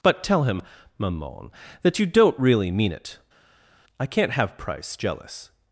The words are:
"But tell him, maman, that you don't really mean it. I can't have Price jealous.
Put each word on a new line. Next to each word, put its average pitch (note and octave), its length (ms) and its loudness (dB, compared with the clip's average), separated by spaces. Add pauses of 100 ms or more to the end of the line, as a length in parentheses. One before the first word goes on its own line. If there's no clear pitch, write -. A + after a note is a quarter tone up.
"But - 200 4
tell F3+ 200 2
him, G2 180 0 (360)
maman, D2+ 540 -6 (300)
that F3 180 0
you G#3+ 60 2
don't F#3+ 340 4
really A#2 340 2
mean G2 220 0
it. - 260 -14 (800)
I C3 80 -4
can't - 260 -2
have G#2+ 240 -2
Price - 400 -10
jealous. - 560 -8 (180)